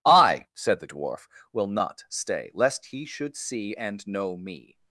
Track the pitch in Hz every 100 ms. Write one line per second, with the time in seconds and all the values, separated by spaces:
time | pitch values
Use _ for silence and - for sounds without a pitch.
0 | - 180 123 69 - - - 101 76 71
1 | 71 62 - - _ 113 101 104 95 -
2 | - - - 85 - 92 131 - - 131
3 | 156 - 147 - - 120 104 104 110 101
4 | 101 98 98 90 92 82 55 _ _